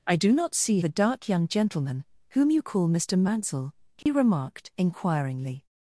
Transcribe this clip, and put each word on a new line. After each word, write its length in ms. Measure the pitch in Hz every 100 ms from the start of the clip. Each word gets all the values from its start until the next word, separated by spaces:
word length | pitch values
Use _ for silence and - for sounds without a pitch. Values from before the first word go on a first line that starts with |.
| -
"I 80 |
do 160 | 175 202
not 240 | 277 339
see 240 | - - 196
the 100 | 165
dark 400 | 156 208 254 -
young 200 | 180 165
gentleman 560 | 208 214 160 135 131 - - _
whom 180 | 269 285
you 140 | 311
call 240 | - 196 170
Mister 300 | 165 - 185
Mansell?" 580 | 190 220 202 139 135 _ - _
he 140 | 302
remarked, 580 | 285 247 165 131 - - -
inquiringly. 880 | 180 - 185 156 135 131 131 131 _ _